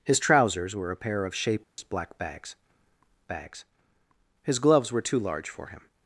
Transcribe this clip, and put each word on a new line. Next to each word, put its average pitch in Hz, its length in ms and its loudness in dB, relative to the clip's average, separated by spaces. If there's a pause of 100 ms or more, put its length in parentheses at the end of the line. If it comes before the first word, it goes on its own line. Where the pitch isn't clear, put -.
His 131 160 2
trousers 104 580 4
were 90 160 -4
a 92 40 -4
pair 104 300 -2
of 92 100 -8
shapeless - 480 -4
black 87 340 -8
bags 78 380 -10 (720)
bags. 80 380 -12 (800)
His 131 160 0
gloves 143 320 4
were 117 100 0
too 127 180 -2
large 82 300 -4
for - 180 -14
him. - 200 -18 (180)